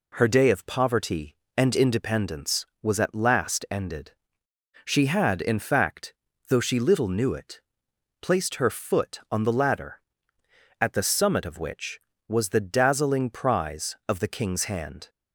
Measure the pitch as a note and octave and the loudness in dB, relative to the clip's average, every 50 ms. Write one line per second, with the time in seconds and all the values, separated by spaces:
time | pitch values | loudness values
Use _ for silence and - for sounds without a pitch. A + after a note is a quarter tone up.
0 | _ _ - - A#2+ A#2 A2+ C3 C3+ B2+ G2+ - - - - B2+ B2+ B2+ A#2+ A2 | _ _ 2 2 2 4 6 6 6 6 4 2 -2 -8 -2 0 0 2 2 0
1 | - - G2+ D#2+ D2+ D#2 _ _ _ _ _ - C3 C3 A2+ - C3+ C3 A2+ A#2 | 0 -2 -6 -6 -6 -10 _ _ _ _ _ 2 2 2 4 4 4 4 2 0
2 | - A2 A2 A2 G2+ F2 E2 C#2+ C#2+ - - - - _ _ _ - A2 G2+ G2 | -2 0 -2 -2 -2 -2 -6 -8 -6 -4 -4 -4 -6 _ _ _ -2 -2 0 0
3 | G2+ - - G#2+ A2 A#2+ B2+ G#2 E2 - - - - _ G2 G2+ F#2+ F2+ D#2+ D2+ | 0 -2 -2 0 2 2 2 2 0 -4 -6 -6 -6 _ -6 -6 -4 -6 -8 -10
4 | D2 - _ _ _ _ _ _ _ _ _ _ _ _ _ - _ - - C#3+ | -12 -16 _ _ _ _ _ _ _ _ _ _ _ _ _ -18 _ -2 0 2
5 | C#3 C3+ E3 G#3+ F#3+ A#2 F#2+ F2+ - - A2 G#2 - - D3 C3+ G#2 D#2 _ - | 2 2 2 2 2 2 0 0 0 -2 -2 -2 0 0 2 2 2 0 _ -12
6 | - - _ _ _ _ _ _ _ - C3 B2 - - C3 B2 A#2 D#3 G3+ F3+ | -18 -18 _ _ _ _ _ _ _ 2 2 2 2 2 0 0 4 2 2 2
7 | B2+ F#2+ F#2 G2+ B2+ B2+ E2 C2+ - _ - - _ _ _ _ _ _ _ _ | 2 -2 0 0 0 -2 -2 -4 -8 _ -20 -20 _ _ _ _ _ _ _ _
8 | _ _ _ _ - - F3+ F#3+ F#3 - - - C3+ A2 - - - - G3+ D#3 | _ _ _ _ -2 0 0 0 0 -4 -4 0 0 0 0 -2 -4 0 0 0
9 | - _ - - _ _ A#2 G#2+ A2 A#2 A#2 B2 C#3 C#3 A2+ - D2 C#2+ - _ | 0 _ -8 -20 _ _ -2 0 0 2 2 2 2 2 0 -2 -4 -14 -16 _
10 | _ _ _ _ _ _ _ _ _ _ _ _ _ _ _ _ A2+ A2+ - - | _ _ _ _ _ _ _ _ _ _ _ _ _ _ _ _ -2 0 0 -2
11 | G2 - - - G3+ G#3 E3 G2 - F2 - - D#2+ D2+ - _ - - - - | 0 0 2 2 2 2 2 0 -2 -4 -8 -6 -8 -8 -8 _ -12 -14 -14 -16
12 | _ _ _ _ _ - G#2+ A#2 A2 - - - G2 F2+ - B2 B2+ C3+ C#3 C3+ | _ _ _ _ _ -2 0 0 0 2 0 0 0 0 0 2 4 4 2 2
13 | D3+ C#3 C#3 C3+ C3 A#2+ - - - C3 A#2 F#2 D#2+ D2+ D2+ D#2 - - - _ | 0 0 0 0 -2 -4 -6 -2 0 0 0 0 -2 -4 -8 -8 -8 -10 -10 _
14 | _ - G#2+ F2+ A2 - - - A#2+ F#2 F#2 F2+ - - G2+ F2 D#2 D#2 D2+ D2+ | _ -6 -2 -2 -4 -6 -4 -4 -4 -2 -2 -2 -4 -4 -4 -6 -8 -10 -14 -18
15 | - _ _ _ _ _ | -20 _ _ _ _ _